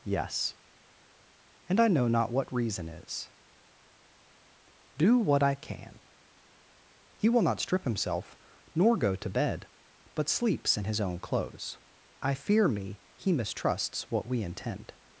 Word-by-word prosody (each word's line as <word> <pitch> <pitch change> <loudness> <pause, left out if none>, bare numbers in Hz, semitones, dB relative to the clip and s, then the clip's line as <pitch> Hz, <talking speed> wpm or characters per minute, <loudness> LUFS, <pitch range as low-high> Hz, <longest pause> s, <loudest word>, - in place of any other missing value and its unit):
Yes; - - -1 1.1
and 190 +5 +3
I 230 - +8
know 145 - +4
not 115 0 +2
what 135 +2 -1
reason 115 -9 -2
is, 80 - -8 1.7
Do 210 +11 +6
what 145 -10 +4
I 140 0 +4
can, 140 +3 -12 1.2
he 220 - +4
will 240 -1 +5
not - - +1
strip 185 0 0
himself, 115 -6 -2 0.4
Nor 220 +8 +5
go 100 -6 +1
to 95 - -6
bed, - - -1 0.5
but 155 -1 -1
sleeps 225 - +2
in 105 - -3
his 110 +1 -1
own 90 -4 -2
clothes: - - -4 0.4
I 140 - +1
fear 205 +10 +3
me 100 - -4 0.2
he 190 - -1
mistrusts 120 - -1
what - - -2
we 125 -2 -1
intend. 85 -4 -7
135 Hz, 140 wpm, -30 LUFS, -, 1.7 s, I